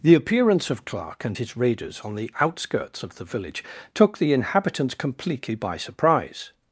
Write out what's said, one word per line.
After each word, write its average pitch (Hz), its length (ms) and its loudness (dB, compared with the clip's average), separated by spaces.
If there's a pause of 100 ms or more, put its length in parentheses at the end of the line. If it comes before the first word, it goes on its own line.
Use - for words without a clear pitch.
The 165 120 10
appearance 214 560 2
of 123 120 -4
Clark - 420 -8
and 104 120 -4
his 113 220 -8
raiders 120 460 -2
on 107 120 -8
the 110 240 -6
outskirts - 640 -2
of - 140 -12
the - 80 -12
village 90 400 -8 (300)
took 214 240 4
the 151 140 2
inhabitants 139 640 0
completely 131 640 -6
by 92 200 -6
surprise. - 760 -2 (200)